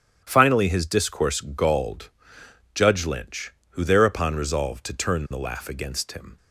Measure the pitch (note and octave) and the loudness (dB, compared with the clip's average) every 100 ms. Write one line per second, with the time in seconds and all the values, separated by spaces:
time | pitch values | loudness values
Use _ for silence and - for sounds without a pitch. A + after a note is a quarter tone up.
0 | _ _ - C3 C3+ B2 F#2+ F#2 D#2+ G#2+ | _ _ 2 6 6 6 2 0 2 0
1 | - - D2+ - C#2+ C#2+ D#2+ D2 A#1 A1+ | 0 -2 -2 -2 -8 -2 0 0 -2 -10
2 | - _ _ - - _ _ - G2+ G2 | -18 _ _ -20 -20 _ _ 2 4 4
3 | E2 C2 - - - _ _ - F2 G2 | -4 -6 -10 -14 -14 _ _ -6 2 4
4 | G#2+ - E2 D2+ D2 D#2 C#2 B1 - C#2 | 4 2 -2 -2 -2 -2 -2 -6 -12 -6
5 | - E2+ D2 C2 C2 A#1+ - C2+ C#2+ C2 | -2 -2 -4 -8 -8 -10 -12 -10 -8 -8
6 | - - - - _ | -8 -12 -16 -20 _